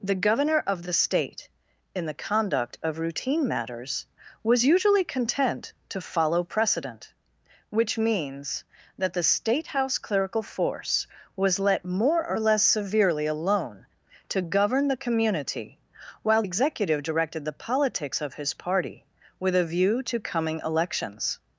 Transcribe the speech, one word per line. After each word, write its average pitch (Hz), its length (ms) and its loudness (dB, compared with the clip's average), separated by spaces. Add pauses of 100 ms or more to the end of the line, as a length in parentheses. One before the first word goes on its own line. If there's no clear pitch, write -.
The 196 120 0
Governor 247 500 2
of 180 160 -2
the 175 120 -4
State, - 540 0 (460)
in 170 140 -2
the 151 80 -4
conduct 185 680 -2
of 156 160 -2
routine 247 500 0
matters, 123 600 -4 (340)
was 233 240 4
usually 381 380 4
content 240 720 -2 (160)
to 190 120 -4
follow 170 420 2
precedent, 165 720 -2 (560)
which 226 300 0
means 147 640 -2 (340)
that 185 160 -2
the 175 80 0
State 254 460 0
House 269 320 -2
clerical 196 420 0
force - 640 -2 (300)
was 190 240 0
let 196 260 0
more 220 400 2
or - 140 -2
less 214 240 2
severely 190 640 2
alone 156 580 0 (440)
to 196 120 0
govern 208 480 2
the 269 160 -2
community, 208 760 -2 (400)
while 220 220 2
executive 180 640 0
directed 156 420 -2
the 147 140 -6
politics 240 640 -2
of 139 100 -6
his 143 220 -8
party 175 500 -4 (340)
with 185 160 0
a 180 120 4
view 185 340 2
to 240 180 -4
coming 160 460 -2
elections. 160 720 -2 (200)